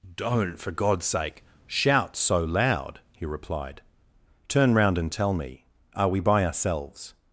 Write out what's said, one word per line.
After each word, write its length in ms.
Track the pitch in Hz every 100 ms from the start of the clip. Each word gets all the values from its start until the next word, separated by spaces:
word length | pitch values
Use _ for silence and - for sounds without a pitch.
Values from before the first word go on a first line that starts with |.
| 92
"Don't, 420 | 85 104 120 95 -
for 140 | -
God's 340 | 82 104 95
sake, 380 | - 87 78 - - _ -
shout 480 | - 139 139 87
so 280 | - - 90
loud," 560 | 82 87 127 87 67 - _
he 120 | _
replied. 580 | 78 76 - 80 67 69 _ _ _ _ _ _ -
"Turn 280 | 139 135
round 240 | 110 104 87
and 120 | 80
tell 220 | - 101
me, 340 | 92 65 65 _ _ _
are 140 | - 98
we 120 | 95
by 240 | 95 104
ourselves?" 720 | 87 - 98 80 69 - - _ _